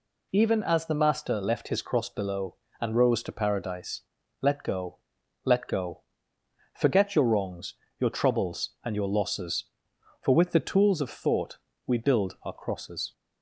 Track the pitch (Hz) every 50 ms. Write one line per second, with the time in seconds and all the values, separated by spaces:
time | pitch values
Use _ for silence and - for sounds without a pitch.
0 | _ _ _ _ _ _ - 196 220 208 226 214 - - 170 160 - - 156 151
1 | 151 151 151 - - - 117 104 95 104 117 - - - 117 107 - - - 120
2 | 113 - _ - 101 101 98 98 95 90 - _ _ _ _ _ 117 110 110 120
3 | 123 123 120 113 - - - - 107 104 104 98 90 92 90 90 90 - - -
4 | _ _ _ _ _ _ _ _ - 139 143 143 - - 98 92 90 90 - _
5 | _ _ _ _ _ _ _ _ _ 127 123 123 - - 113 98 90 87 82 _
6 | _ _ _ _ _ _ _ _ _ _ _ _ _ _ _ - - 143 - 185
7 | 202 - - 156 131 117 110 104 98 92 90 87 - - - _ _ _ _ _
8 | 127 117 - - - 135 120 117 101 90 85 - - - _ _ _ 117 107 104
9 | 101 98 101 104 98 - - - 92 85 - - - _ _ _ _ _ _ _
10 | _ _ _ _ _ - 127 156 175 - - 160 - - - 196 202 208 190 143
11 | 165 - - - - 151 123 95 85 - - _ _ _ _ _ _ - 123 120
12 | - 139 131 110 98 92 - _ - 95 - - - - 101 - - - 87 85
13 | - - _ _ _ _ _ _